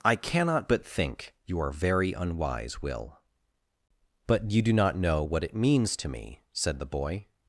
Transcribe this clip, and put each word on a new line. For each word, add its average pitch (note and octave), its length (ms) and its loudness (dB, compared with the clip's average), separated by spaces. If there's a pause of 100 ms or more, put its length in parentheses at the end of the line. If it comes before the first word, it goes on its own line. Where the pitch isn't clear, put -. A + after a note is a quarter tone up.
"I A#2 120 4
cannot E3 520 0
but - 180 2
think - 500 -4 (100)
you F2 140 -2
are C#2+ 120 0
very F#2 420 2
unwise, D2 680 -4
Will." A#1 380 -8 (1040)
"But A2 240 0
you A2 140 4
do A2+ 100 4
not G2+ 240 4
know E2 260 2
what D#2 220 0
it - 100 -8
means A#2+ 440 2
to - 100 -8
me," A1+ 320 -10 (140)
said C#2+ 260 -2
the C#2+ 60 -6
boy. D2 420 -4 (200)